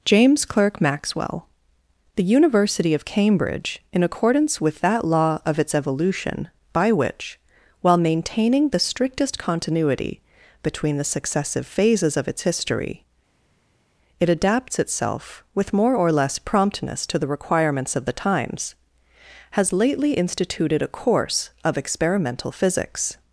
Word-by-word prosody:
James 255 +8 +6
Clerk 205 -3 +1
Maxwell 145 0 -2 0.7
The 205 - +1
University 205 - +4
of 150 - -5
Cambridge, 205 -2 0
in 180 - +2
accordance 255 - +2
with 155 -1 -1
that 220 +5 +2
law 160 -1 +2
of 155 0 -1
its 155 - 0
evolution, 150 +6 -2 0.2
by - - +3
which, - - -1 0.4
while 175 -1 +6
maintaining 220 - +2
the 180 - 0
strictest 260 +7 0
continuity 165 -6 -2 0.4
between 150 -1 -2
the 145 - -3
successive 145 0 -2
phases 195 -7 +2
of 140 - -2
its - - -6
history, - - -2 1.2
it 175 - +2
adapts 195 +9 +1
itself - - -4
with 200 +1 -2
more 225 +6 +4
or 175 -7 +3
less 140 -3 +1
promptness 200 -1 -1
to 170 - -2
the 155 - -2
requirements 145 -2 0
of - - -3
the - - -2
times, 195 -1 -3 0.8
has 195 -2 +2
lately 270 +9 +2
instituted 175 -3 -1
a - - -2
course - - 0
of - - 0
Experimental 160 -7 -2
Physics. 190 -1 -2
180 Hz, 130 wpm, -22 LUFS, 155-215 Hz, 1.2 s, James